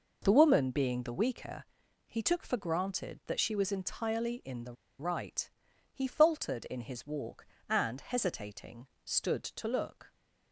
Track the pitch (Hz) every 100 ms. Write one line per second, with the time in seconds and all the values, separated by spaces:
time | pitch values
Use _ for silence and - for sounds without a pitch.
0 | _ _ - 233 311 190 131 135 131 123
1 | 120 123 247 - - - - _ _ _
2 | _ 226 - 349 - 220 175 165 196 -
3 | 113 113 - - - 208 190 196 185 -
4 | 220 226 233 240 135 123 120 120 _ -
5 | 160 165 101 - - _ _ _ _ -
6 | 262 - 320 311 - 123 - 127 120 123
7 | - 151 117 120 - _ - 208 120 123
8 | - 240 - - 104 - 95 110 135 _
9 | - - 185 127 - - 220 247 127 -
10 | - _ _ _ _